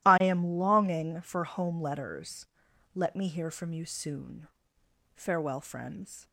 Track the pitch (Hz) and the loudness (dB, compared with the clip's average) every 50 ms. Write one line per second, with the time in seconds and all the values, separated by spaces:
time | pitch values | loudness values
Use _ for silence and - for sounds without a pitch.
0 | _ 202 185 185 190 185 185 175 175 175 170 175 185 196 208 214 208 185 170 160 | _ 8 8 10 8 6 4 4 2 0 0 2 4 6 6 6 4 4 0 0
1 | 160 160 165 170 170 - - 180 170 - - - 180 175 170 170 160 143 143 143 | -2 -4 -6 -6 -10 -4 -2 -2 -2 -2 -4 -4 -2 -2 -2 -2 -2 -2 -4 -4
2 | 135 92 80 71 - - - - - _ _ _ _ _ _ _ _ _ _ 185 | -6 -8 -8 -10 -10 -12 -14 -16 -18 _ _ _ _ _ _ _ _ _ _ -2
3 | 180 - - 190 196 185 151 170 165 160 - - 175 170 165 160 165 - - - | -2 -2 0 -4 -4 -4 -4 -4 -6 -6 -6 -8 -8 -6 -6 -6 -8 -8 -10 -8
4 | - 151 143 135 131 123 117 113 151 - _ _ _ _ _ _ _ _ _ _ | -6 -6 -6 -6 -8 -12 -14 -16 -16 -20 _ _ _ _ _ _ _ _ _ _
5 | _ _ _ - - - 175 165 151 143 131 143 - - - 123 120 127 - 208 | _ _ _ -8 -4 -2 0 0 0 -2 -4 -6 -8 -10 -12 -10 -10 -10 -10 -12
6 | 190 - - - - _ | -12 -14 -16 -20 -20 _